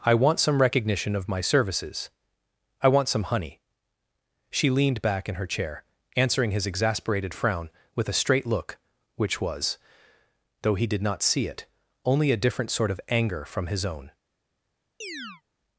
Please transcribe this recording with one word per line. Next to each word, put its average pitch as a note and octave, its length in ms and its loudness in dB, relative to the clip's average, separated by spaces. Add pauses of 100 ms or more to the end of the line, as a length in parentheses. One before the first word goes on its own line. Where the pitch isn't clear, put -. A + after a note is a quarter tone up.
I A#2 100 6
want C3+ 260 4
some C#3+ 220 2
recognition G#2+ 540 2
of F#2 120 -2
my F#2 140 -2
services F#2+ 680 0 (720)
I C3+ 60 4
want C3+ 200 4
some G#2+ 160 0
honey." F2+ 380 -4 (880)
She - 220 2
leaned C3+ 300 2
back G2 280 -2
in F#2 60 -4
her F#2 100 -4
chair, D#2+ 380 -6 (340)
answering B2 340 2
his F#2+ 140 0
exasperated G2 680 -2
frown F2 360 -2 (260)
with A2+ 140 -2
a G2 40 -2
straight - 320 2
look, G#2+ 340 -4 (360)
which G#2+ 240 -2
was, D2+ 380 -4 (880)
though G#2+ 120 4
he G#2 120 0
did G#2 140 0
not G2+ 200 -2
see A#2+ 260 0
it, - 200 -10 (380)
only C#3+ 260 4
a A#2 60 4
different A#2+ 340 0
sort A2 180 0
of F#2 180 -4
anger G#2+ 380 0
from F#2 220 -6
his F#2+ 180 -2
own. C#2+ 260 -8 (1700)